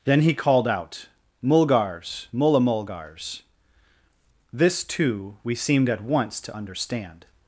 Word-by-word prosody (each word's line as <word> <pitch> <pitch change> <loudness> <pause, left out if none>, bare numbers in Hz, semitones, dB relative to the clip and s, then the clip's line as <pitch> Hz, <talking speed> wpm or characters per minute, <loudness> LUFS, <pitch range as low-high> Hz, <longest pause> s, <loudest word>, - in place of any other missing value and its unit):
Then 140 +2 +5
he 165 +1 +5
called 130 -4 +3
out, - - -5 0.4
"Mulgars, 125 - +2
Mulla 145 +3 +4
mulgars?" 105 -10 -3 1.1
This, 175 +7 +3
too, 105 - -3
we 120 0 -3
seemed 135 +1 +2
at 110 -3 -3
once 125 -4 -1
to 105 - -12
understand. 95 -3 -8
120 Hz, 120 wpm, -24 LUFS, 105-140 Hz, 1.1 s, Then